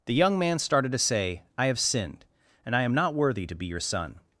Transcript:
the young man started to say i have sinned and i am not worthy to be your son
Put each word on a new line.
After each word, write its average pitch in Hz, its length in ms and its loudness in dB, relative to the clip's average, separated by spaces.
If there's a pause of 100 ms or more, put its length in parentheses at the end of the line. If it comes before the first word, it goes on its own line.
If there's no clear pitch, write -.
the 123 80 -2
young 185 260 4
man 170 180 0
started 135 360 2
to 131 40 -2
say 95 460 0 (140)
i 127 100 0
have 127 120 0
sinned - 460 -2 (400)
and 120 100 -2
i 127 80 2
am 123 100 2
not 156 200 2
worthy 135 320 0
to 85 100 -8
be 90 100 -6
your 85 140 -6
son 82 420 -4 (200)